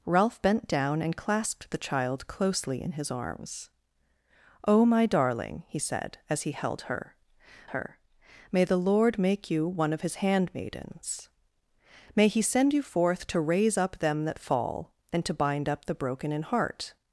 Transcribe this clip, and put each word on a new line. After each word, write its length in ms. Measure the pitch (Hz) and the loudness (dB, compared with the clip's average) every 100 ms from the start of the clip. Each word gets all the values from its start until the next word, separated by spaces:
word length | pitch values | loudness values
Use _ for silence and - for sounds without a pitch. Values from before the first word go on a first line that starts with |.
Ralph 360 | - 175 220 - | 2 4 4 2
bent 260 | 190 220 - | 2 2 0
down 340 | 147 139 156 | 0 2 0
and 140 | 165 | 0
clasped 540 | 170 - 214 226 - - | -2 -2 -2 -2 -8 -8
the 80 | - | -8
child 500 | - 139 127 135 - | -2 -2 0 -4 -8
closely 540 | - 190 185 - 127 | -2 0 0 -4 -4
in 120 | - | -4
his 180 | 147 143 | -6 -6
arms. 580 | 123 82 - 165 - - _ _ _ _ _ _ _ - _ - | -4 -6 -8 -12 -14 -16 _ _ _ _ _ _ _ -20 _ 4
"Oh, 180 | 214 | 6
my 200 | 233 226 | 6 6
darling," 580 | 226 170 127 117 55 - - | 4 4 2 0 -6 -10 -8
he 120 | 156 | -6
said, 380 | - 113 - - _ | -4 -4 -6 -12 _
as 140 | 151 | -4
he 80 | 156 | -4
held 320 | 139 120 - | -4 -6 -6
her 320 | - 127 - _ _ _ - - - | -6 -6 -6 _ _ _ -20 -20 -10
her, 300 | 135 - - _ _ _ - - | -8 -8 -16 _ _ _ -20 -2
"may 140 | 185 | 2
the 140 | 180 185 | 4 2
Lord 400 | 180 208 233 226 | 4 4 4 4
make 320 | 185 202 - | 2 0 -2
you 160 | 160 160 | -2 0
one 260 | 185 151 | 0 -2
of 80 | 156 | 0
His 160 | 170 - | -4 -2
handmaidens! 1120 | 190 196 175 - 95 - - - - - - _ _ _ _ _ _ - - | 0 2 0 -4 -10 -12 -14 -12 -12 -12 -14 _ _ _ _ _ _ -20 -4
May 140 | - 214 | 4 4
He 120 | 220 | 4
send 320 | 202 247 277 | 2 2 4
you 100 | 294 | 2
forth 440 | 262 175 175 180 - | 0 2 2 0 -2
to 120 | 180 | -2
raise 360 | 156 175 220 202 | 2 2 2 2
up 220 | 180 - | -2 0
them 260 | 156 151 | -2 0
that 140 | 151 - | -4 -6
fall, 540 | - 131 113 - - _ _ | -2 -2 0 -6 -12 _ _
and 120 | 170 | -4
to 80 | 165 | -4
bind 360 | 156 143 143 147 | -2 0 0 -2
up 160 | 147 | -4
the 100 | - | -6
broken 380 | 160 131 135 151 | -4 -4 -4 -4
in 100 | 151 | -4
heart!" 520 | 156 240 170 - - _ _ | -2 -2 -2 -6 -14 _ _